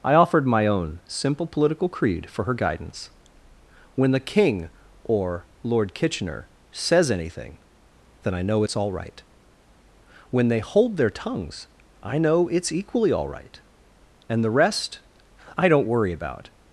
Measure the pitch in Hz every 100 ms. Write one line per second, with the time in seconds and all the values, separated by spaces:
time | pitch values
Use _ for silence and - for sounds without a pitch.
0 | 127 156 170 160 135 110 107 98 82 80
1 | - - 139 147 170 - 151 156 175 -
2 | 123 82 - - 110 120 92 80 82 -
3 | - - _ - - - _ - - -
4 | 135 131 - 208 190 98 82 - - -
5 | - 107 90 87 - - 120 117 101 -
6 | 160 - 87 55 - _ _ - - 170
7 | 151 92 82 - - - _ _ _ _
8 | - - 107 90 95 107 107 107 101 92
9 | 87 - - _ _ _ _ _ _ _
10 | _ - - 123 120 113 - 208 240 185
11 | 113 - - - 78 - - _ _ _
12 | 101 143 156 170 175 170 - 165 202 247
13 | 202 90 71 - - - - _ _ _
14 | _ _ - 117 113 123 180 - - -
15 | _ _ _ - - - 185 147 110 120
16 | 101 80 78 58 53 _ _